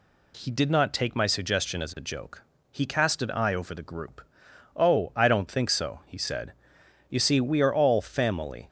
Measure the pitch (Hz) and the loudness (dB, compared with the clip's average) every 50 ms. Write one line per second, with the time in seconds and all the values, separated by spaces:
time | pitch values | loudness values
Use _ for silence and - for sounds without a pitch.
0 | _ _ _ _ _ _ - - - 131 117 127 143 143 160 151 143 - - - | _ _ _ _ _ _ -20 -8 -8 -6 0 0 2 2 4 2 2 2 0 -2
1 | 127 117 - 123 107 104 - - 95 95 104 92 - - - 87 80 78 - - | -2 -2 0 0 0 0 0 -2 0 0 0 0 0 -2 -4 -4 -4 -6 -8 -10
2 | 67 - - 73 - - - - _ _ _ _ _ _ _ - 139 - - 156 | -10 -8 -8 -8 -10 -14 -18 -20 _ _ _ _ _ _ _ -4 -4 -2 0 0
3 | 156 160 - - 127 110 - 113 113 104 95 90 87 - 92 82 80 - 85 82 | 0 0 0 -2 -4 -4 -2 0 0 0 0 -2 -4 -6 -10 -10 -10 -10 -10 -10
4 | 78 - - - - _ _ _ - - - - - _ _ - 165 175 165 113 | -10 -10 -14 -20 -20 _ _ _ -20 -20 -20 -20 -20 _ _ 2 4 4 4 2
5 | 87 - - 117 117 120 117 101 92 - - 127 123 - - - 82 67 55 - | 0 -2 2 4 4 6 6 4 2 -2 -2 -2 -2 0 -2 -2 -4 -6 -8 -12
6 | - _ - - - - 71 58 58 - - _ _ _ _ _ _ _ _ _ | -16 _ -12 -10 -8 -6 -6 -6 -8 -10 -16 _ _ _ _ _ _ _ _ _
7 | _ _ - 123 - - 147 135 123 127 156 147 143 135 117 151 147 135 120 107 | _ _ -4 -2 2 2 2 2 2 2 2 2 2 2 4 4 4 4 4 2
8 | - - - - 127 113 98 85 78 71 64 60 60 - | 0 -2 -2 0 0 0 0 -2 -4 -6 -8 -12 -14 -16